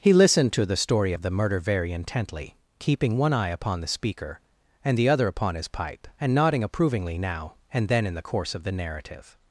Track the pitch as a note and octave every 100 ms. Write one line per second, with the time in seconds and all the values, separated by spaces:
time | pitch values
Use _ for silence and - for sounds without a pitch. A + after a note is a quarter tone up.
0 | G3+ F#3 F#3+ - B2+ - G2 F#2+ - A2
1 | F#2+ E2+ F2+ F#2 G#2+ F#2+ E2+ G2 E2+ E2+
2 | E2+ B2+ G2+ D#2 D2 _ _ _ - C#3+
3 | B2+ A#2 D3+ C3 F#2 E2+ A2 F2 E2 -
4 | A2+ - D2+ - _ _ _ _ C#3 A#2
5 | B2 C#3+ G#2+ - G2+ E2+ - - D#2+ -
6 | - - C#3 C3+ D#3+ D3 G#2 - E3 A#2
7 | F2 E2 F#2 E2 D#2 - _ B2+ G2+ A#2
8 | G#2 E2 - A2 E2 - F2 F#2 E2 D#2
9 | - C#2 - _ _